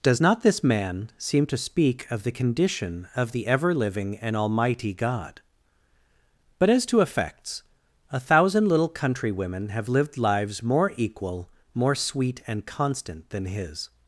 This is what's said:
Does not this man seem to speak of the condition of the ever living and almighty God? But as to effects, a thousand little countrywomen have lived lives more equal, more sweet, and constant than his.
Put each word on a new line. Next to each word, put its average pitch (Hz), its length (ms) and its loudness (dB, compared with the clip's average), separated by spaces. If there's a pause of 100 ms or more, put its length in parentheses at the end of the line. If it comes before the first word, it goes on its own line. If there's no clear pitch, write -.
Does 127 200 4
not 185 220 4
this - 200 4
man 104 540 0
seem 147 300 0
to 135 100 -4
speak 131 520 0
of 104 140 -4
the 120 80 -2
condition 117 840 -2
of 120 160 -2
the 120 140 -4
ever 147 280 2
living 104 460 -2
and 110 160 -2
almighty 110 560 0
God? 117 480 -6 (1160)
But 185 120 4
as 247 160 4
to 233 160 4
effects, - 640 -4 (460)
a 131 100 -4
thousand 190 500 4
little 160 200 4
countrywomen 104 840 -2
have 107 180 -6
lived 135 280 0
lives 104 460 0
more 156 320 2
equal, 92 540 -4 (260)
more 131 220 2
sweet, 127 500 -4
and 107 180 -6
constant 127 640 -6
than 95 140 -6
his. 92 440 -8 (200)